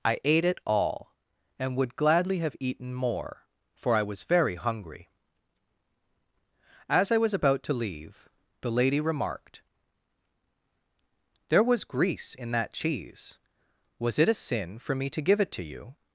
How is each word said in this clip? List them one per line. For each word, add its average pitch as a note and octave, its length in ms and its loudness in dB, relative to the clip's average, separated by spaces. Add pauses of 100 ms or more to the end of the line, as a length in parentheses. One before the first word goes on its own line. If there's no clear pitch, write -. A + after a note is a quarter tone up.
I A2+ 200 2
ate D#3+ 220 2
it F3 200 0
all, G2+ 480 0 (460)
and C3 180 -2
would B2+ 180 -2
gladly F3 440 2
have D#3+ 200 -2
eaten B2+ 340 -4
more, B2 520 -4 (300)
for A#2+ 200 0
I G#2+ 80 4
was G2+ 200 -6
very D3+ 320 2
hungry. F2 540 -6 (1800)
As E3+ 220 2
I A3+ 60 4
was A3+ 160 2
about C#3 300 2
to D3+ 100 -2
leave, F2+ 540 -6 (340)
the A#2+ 100 -2
lady C3 280 2
remarked, D3+ 600 -4 (1900)
"There F#3 140 6
was A#3+ 200 2
grease C#3 520 0
in A#2 160 -6
that A#2 220 -2
cheese, - 640 -6 (640)
was A#2 180 0
it E3 120 6
a A3+ 40 2
sin G#2 460 -4
for - 160 -4
me C3+ 140 -2
to D#3 120 -4
give F#3+ 180 4
it G3 140 0
to - 100 -6
you?" D2+ 320 -12 (200)